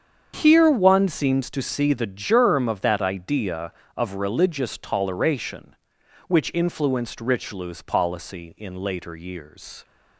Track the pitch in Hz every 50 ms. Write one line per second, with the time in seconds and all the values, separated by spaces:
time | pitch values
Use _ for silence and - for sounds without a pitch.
0 | _ _ _ _ _ _ - - - 302 311 330 330 320 285 220 180 185 190 196
1 | 196 185 - - 147 135 131 135 127 - - 139 123 - - - 147 147 139 113
2 | 120 101 95 98 101 - 214 247 254 208 165 139 127 117 107 95 - 117 107 98
3 | 101 95 95 95 90 - 147 139 110 95 82 80 85 85 _ - _ _ _ -
4 | 123 101 98 98 98 101 110 139 180 185 147 135 131 107 - - - - 113 101
5 | 98 95 92 92 127 160 151 117 - - - - - - _ _ _ _ _ _
6 | _ _ _ - - _ 180 160 - - - 170 170 175 - - 151 139 131 123
7 | 120 - - - 113 123 127 117 - - 104 95 90 87 85 - - - - 98
8 | 87 87 87 85 - - - 87 85 85 82 _ 107 95 92 92 95 98 95 87
9 | - 87 82 82 85 90 90 85 73 76 76 - - - - - - _ _ _
10 | _ _ _